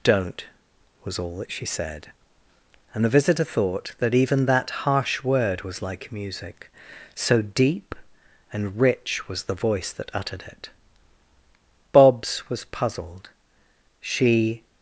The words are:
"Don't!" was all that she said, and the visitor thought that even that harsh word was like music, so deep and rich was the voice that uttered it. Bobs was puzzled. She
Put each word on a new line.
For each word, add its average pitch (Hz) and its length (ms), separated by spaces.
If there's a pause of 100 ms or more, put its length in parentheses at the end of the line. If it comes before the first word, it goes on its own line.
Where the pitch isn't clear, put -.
"Don't!" 95 420 (580)
was 95 160
all 87 180
that 101 140
she - 160
said, 78 440 (800)
and 110 140
the 113 120
visitor 160 260
thought 98 560
that 117 160
even 131 320
that 127 360
harsh 139 380
word 123 400
was 92 220
like 92 300
music, 98 600 (440)
so 117 260
deep 131 540 (560)
and 104 260
rich - 500
was 92 160
the 95 120
voice 104 360
that - 220
uttered 98 300
it. - 260 (1200)
Bobs 131 560
was 120 180
puzzled. 92 640 (680)
She 113 640 (200)